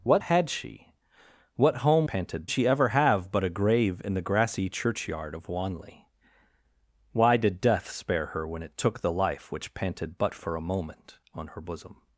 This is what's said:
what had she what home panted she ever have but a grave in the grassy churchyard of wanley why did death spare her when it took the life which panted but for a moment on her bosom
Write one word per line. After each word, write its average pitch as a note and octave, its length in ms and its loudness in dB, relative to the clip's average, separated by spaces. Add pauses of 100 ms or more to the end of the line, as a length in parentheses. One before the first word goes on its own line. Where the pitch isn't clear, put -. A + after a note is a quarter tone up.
what E3+ 200 4
had F3 340 2
she - 380 -10 (640)
what C#3 220 4
home D3+ 320 4
panted F2 440 -4
she B2 160 2
ever C3+ 240 4
have G#2+ 420 4
but F#2+ 140 2
a F#2 60 0
grave G2+ 540 2
in G2 100 -4
the F#2+ 80 -2
grassy G2 480 0
churchyard D#2+ 640 -4
of E2 160 -12
wanley F2+ 580 -6 (1040)
why A#2 240 6
did G#2 240 2
death A2 300 2
spare D#2+ 380 -4
her D#2 200 -6
when E2 140 -8
it - 160 -12
took - 240 -2
the F2 100 0
life F2 400 -2
which - 220 -10
panted E2+ 440 -6
but G2+ 160 0
for E2 220 -6
a E2 60 -6
moment E2 560 -6 (160)
on D#2+ 140 -10
her - 140 -14
bosom E2+ 420 -12 (140)